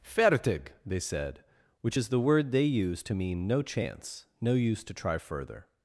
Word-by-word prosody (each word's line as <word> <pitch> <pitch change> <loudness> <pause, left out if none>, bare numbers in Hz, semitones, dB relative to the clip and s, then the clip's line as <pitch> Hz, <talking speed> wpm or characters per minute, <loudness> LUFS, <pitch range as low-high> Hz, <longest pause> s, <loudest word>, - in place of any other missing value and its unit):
"Fertig," - - +3
they 95 - -3
said 70 -4 -5 0.4
which 115 +3 -1
is 125 -4 0
the 125 -1 +3
word 145 +1 +4
they 130 -6 +3
use 90 -1 -3
to 105 - -4
mean 90 -1 -3
"no 130 +4 +3
chance," 140 - -6
"no 120 +2 +2
use 115 -4 +2
to - - -12
try - - -2
further." - - -10
115 Hz, 185 wpm, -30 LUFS, 95-130 Hz, 0.4 s, word